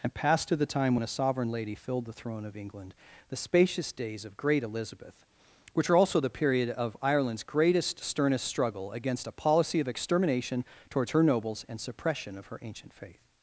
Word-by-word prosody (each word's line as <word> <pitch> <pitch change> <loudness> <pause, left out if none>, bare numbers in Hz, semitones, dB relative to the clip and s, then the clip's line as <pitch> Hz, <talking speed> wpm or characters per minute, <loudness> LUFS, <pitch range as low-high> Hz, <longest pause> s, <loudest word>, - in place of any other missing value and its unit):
and - - -3
passed 160 +2 +2
to 170 - +2
the 150 -2 +1
time 135 -3 +1
when 120 -1 +2
a - - -5
sovereign 130 -1 -1
lady 110 -2 -5
filled 125 +2 -5
the 115 - -11
throne 110 -2 -9
of 105 0 -12
England, 100 -2 -13 0.4
"the 135 - -7
spacious 180 +3 +3
days 110 -4 -8
of 100 -2 -15
great 145 -1 +2
Elizabeth," 115 -1 -9 0.5
which 160 - +1
are 175 - +6
also 185 -1 +6
the 130 -4 -1
period 130 -5 +1
of 120 -3 -4
Ireland's 135 -5 +1
greatest, 175 +3 +2
sternest 140 -4 +1
struggle 100 -4 -2
against 125 +2 -4
a - - -7
policy 155 +1 +2
of 145 - -1
extermination 130 -3 0 0.2
towards 130 -4 -1
her 160 +1 +5
nobles 110 -7 +1
and 115 - -9
suppression 125 -3 -5
of 100 - -15
her - - -11
ancient 110 -3 -13
faith. - - -19
125 Hz, 195 wpm, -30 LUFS, 115-150 Hz, 0.5 s, are